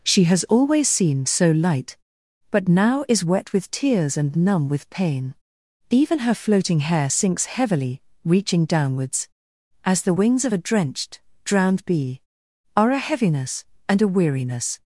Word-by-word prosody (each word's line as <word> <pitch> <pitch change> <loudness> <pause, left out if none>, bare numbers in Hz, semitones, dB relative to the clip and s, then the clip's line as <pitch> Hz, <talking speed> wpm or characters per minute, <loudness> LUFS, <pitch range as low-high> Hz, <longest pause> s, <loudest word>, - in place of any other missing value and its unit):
She 195 - +5
has 180 -1 +3
always 280 +4 +3
seemed 140 -8 +1
so 170 0 +4
light, 160 -4 -1 0.5
But 205 -3 0
now 220 +11 +3
is 225 -6 +2
wet 185 +5 -2
with 195 -2 -2
tears 190 - 0
and 145 0 -2
numb 175 -3 +1
with 145 0 -5
pain 140 -7 -4 0.5
Even 305 +7 +2
her 235 -2 +1
floating 190 -6 +1
hair 150 -2 0
sinks 180 +6 +1
heavily, 145 - -3 0.2
Reaching 175 -1 +2
downwards; 135 -5 -2 0.6
As 185 -1 +2
the 185 -2 +1
wings 230 +9 +2
of 255 - 0
a 200 - +1
drenched, 175 - -3 0.2
drowned 190 -1 +1
bee 135 -8 -3 0.6
Are 215 +3 +5
a 275 - +1
heaviness, 200 - -2 0.2
and 200 0 +3
a 215 - +4
weariness. 135 - -1
180 Hz, 150 wpm, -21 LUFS, 145-210 Hz, 0.6 s, She